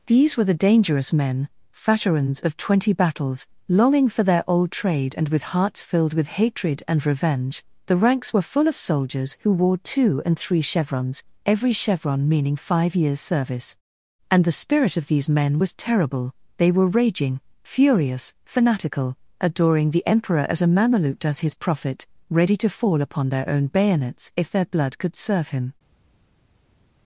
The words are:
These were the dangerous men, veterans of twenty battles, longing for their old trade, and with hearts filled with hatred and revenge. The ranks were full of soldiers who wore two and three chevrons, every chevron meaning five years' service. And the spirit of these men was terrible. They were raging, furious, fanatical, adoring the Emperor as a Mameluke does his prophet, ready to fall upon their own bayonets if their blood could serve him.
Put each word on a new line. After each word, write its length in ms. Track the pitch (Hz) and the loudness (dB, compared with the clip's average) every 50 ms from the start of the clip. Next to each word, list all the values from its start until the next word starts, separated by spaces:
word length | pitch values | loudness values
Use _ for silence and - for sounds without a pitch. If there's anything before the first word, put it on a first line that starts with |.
| _ | _
These 280 | - 233 254 285 311 - | 4 4 4 4 4 2
were 80 | 247 214 | 0 2
the 120 | 190 175 | 0 2
dangerous 580 | 156 190 196 220 233 202 - 151 139 135 - | 2 4 4 4 4 4 2 0 -2 0 0
men, 380 | 160 151 143 131 127 131 139 - - - - _ _ | 0 0 0 0 -2 -4 -4 -6 -10 -20 -20 _ _
veterans 640 | - - - 220 214 - 196 165 151 139 135 139 - | -4 0 0 0 2 2 0 0 2 0 -2 -2 -2
of 160 | - 165 - | -2 -4 -4
twenty 380 | - - - 202 196 - 214 190 | -4 -2 0 0 2 2 0 0
battles, 540 | - 185 165 - - 143 131 131 127 - _ - - - | 2 0 0 0 -2 -4 -4 -4 -6 -8 _ -16 -20 -4
longing 400 | - 180 190 233 269 285 285 269 | 0 2 4 4 4 4 2 2
for 160 | 233 - - 202 | 0 0 0 2
their 220 | 190 175 170 - | 2 2 0 0
old 240 | - 175 175 180 175 | 0 0 0 0 -2
trade, 420 | - - - 196 160 143 135 135 - | -4 -4 -2 -2 0 0 -2 -4 -2
and 100 | - 160 | -4 -2
with 240 | 143 156 151 - - | -2 -2 -2 -2 -2
hearts 320 | - 180 185 208 - - - | -2 -2 -2 -2 -4 -8 -6
filled 300 | - - 170 160 151 151 | -2 0 0 0 0 0
with 260 | 160 151 151 - - | -2 -4 -4 -2 -2
hatred 440 | 214 240 _ - - 165 143 147 - | -2 0 _ -4 -4 -4 -4 -4 -2
and 180 | - 165 151 139 | 0 0 0 2
revenge. 580 | 147 143 139 - 165 143 127 127 131 139 - _ - - - _ | 0 -2 0 0 0 0 -2 -4 -6 -8 -10 _ -18 -20 -20 _
The 100 | - 185 | 0 2
ranks 360 | 175 208 240 262 254 - - - | 2 4 2 2 0 -2 -2 -2
were 100 | 202 170 | -2 -2
full 240 | - - 285 311 | 0 0 0 0
of 100 | 320 - | 0 0
soldiers 600 | - - - 160 139 135 131 - 135 131 135 - _ | -2 -2 0 0 0 -2 -2 -4 -4 -4 -4 -6 _
who 100 | _ 214 | _ 0
wore 260 | 196 170 180 185 185 | 2 2 2 2 0
two 440 | 185 _ - - 277 262 214 139 135 - | -2 _ -4 0 2 2 2 2 0 0
and 140 | 170 170 - | 0 -2 -2
three 220 | - - 180 165 | 0 -2 0 0
chevrons, 600 | 151 - - 170 151 - 139 127 127 127 127 - - - - - _ | 0 0 0 -2 -2 -2 -2 -4 -2 -4 -6 -8 -10 -14 -20 -6 _
every 280 | - 214 202 240 254 220 | 0 0 2 0 0 0
chevron 560 | - - 220 196 160 - 147 139 135 139 151 | 0 0 0 -2 0 -2 -2 -2 0 2 2
meaning 260 | 160 151 139 139 147 | 2 2 0 -2 -4
five 400 | 147 - - 185 165 170 175 170 | -4 -2 -2 0 2 2 0 0
years' 240 | 185 160 147 139 139 | 0 0 0 0 -2
service. 560 | - - 175 147 135 127 127 123 - - - _ _ _ _ _ _ _ _ _ _ _ | -2 -2 -2 -2 -2 -4 -6 -8 -8 -10 -12 _ _ _ _ _ _ _ _ _ _ _
And 140 | 185 180 165 | 2 4 4
the 80 | 175 156 | 2 0
spirit 420 | - - - 294 302 269 196 - | -2 -2 0 0 0 0 0 -2
of 120 | 170 147 | -4 -2
these 200 | - 151 147 139 | 0 -2 0 0
men 320 | - 147 147 143 143 143 | 0 0 0 0 0 0
was 160 | 151 190 185 - | 0 -2 -2 -4
terrible. 580 | - - 240 240 214 165 - 135 127 123 127 - - - - _ | -8 -6 -2 0 0 0 0 -2 -4 -6 -6 -10 -14 -20 -20 _
They 120 | - 170 175 | 0 2 2
were 180 | 175 190 190 | 4 2 2
raging, 520 | 185 180 233 247 233 175 - 147 131 131 135 _ - - _ _ | 2 2 2 0 0 0 -2 -4 -4 -4 -6 _ -18 -20 _ _
furious, 680 | - - - 269 285 262 180 147 127 127 127 - - _ _ _ | -8 0 2 4 4 4 2 0 -2 -4 -6 -8 -10 _ _ _
fanatical, 680 | - - 247 240 240 220 196 - 147 - 143 131 127 131 _ - - - _ | -4 0 2 2 2 2 0 -4 -4 -4 -2 -4 -4 -6 _ -16 -20 -8 _
adoring 500 | - 175 160 - 170 165 160 156 151 156 | -4 -2 0 2 2 2 4 2 2 2
the 140 | 147 170 - | 0 0 0
Emperor 400 | - 220 226 - - 180 151 139 - | 2 0 0 0 0 -2 0 0 0
as 120 | - 165 | 0 0
a 60 | 175 | 2
Mameluke 520 | 170 170 190 220 247 240 208 160 139 135 - | 2 4 4 2 2 2 2 0 -2 -2 -2
does 200 | - 156 147 - | -4 -4 -4 -2
his 140 | 160 156 - | -4 -4 -4
prophet, 520 | _ - 185 156 - - 135 131 - - _ - - - _ | _ -4 -4 -4 -2 -4 -6 -6 -6 -12 _ -20 -20 -10 _
ready 280 | 160 165 175 175 208 | 0 0 2 2 2
to 120 | 196 - 208 | 0 0 -4
fall 320 | - - - 208 170 143 | -2 0 0 0 0 0
upon 280 | 143 - - 151 135 131 | -2 -2 -2 -4 -2 -2
their 180 | 135 131 135 - | -2 -2 -2 -2
own 180 | 147 143 139 | 0 0 0
bayonets 640 | 139 - 190 202 208 185 147 131 123 - - - - _ | 0 0 0 2 2 2 0 -2 -4 -6 -10 -14 -8 _
if 160 | - 170 - | -6 -4 -2
their 140 | - 196 180 | -2 -2 -2
blood 320 | _ - 165 143 131 - _ | _ -2 -2 -2 -2 -4 _
could 160 | - 170 - | -6 -6 -4
serve 320 | - - - 208 180 147 - | -4 -4 -2 -2 -2 -2 -4
him. 240 | - 131 123 127 - _ _ _ _ _ _ _ _ _ _ _ _ _ _ _ _ _ _ _ _ _ _ _ _ _ _ _ _ | -4 -6 -6 -6 -10 _ _ _ _ _ _ _ _ _ _ _ _ _ _ _ _ _ _ _ _ _ _ _ _ _ _ _ _